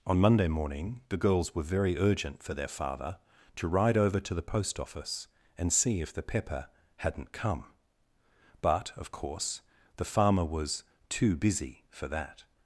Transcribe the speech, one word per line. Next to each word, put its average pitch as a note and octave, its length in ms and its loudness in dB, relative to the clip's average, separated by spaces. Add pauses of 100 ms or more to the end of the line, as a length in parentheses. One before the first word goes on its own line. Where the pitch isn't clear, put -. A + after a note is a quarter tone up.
On F#2 140 2
Monday G#2 280 6
morning D#2+ 640 -4
the G2 80 -2
girls F2+ 360 2
were E2 100 -2
very F#2 340 0
urgent F#2+ 440 2
for - 120 -8
their C#2+ 140 -4
father C#2 520 -6 (360)
to - 120 -4
ride G2+ 300 4
over G2+ 220 4
to - 140 -4
the E2+ 80 -2
post - 380 -4
office - 480 -10 (300)
and F2 140 0
see A2 300 2
if D2+ 100 -6
the - 120 -8
pepper C#2+ 440 -4 (300)
hadn't - 340 -4
come; F#2+ 340 -4 (960)
but, E2 360 0
of - 140 -12
course, - 500 -8 (360)
the - 80 -4
farmer G2+ 400 4
was D#2 380 -4 (260)
"too G#2 260 2
busy" D#2 540 -2
for - 180 -10
that. D2 380 -8 (200)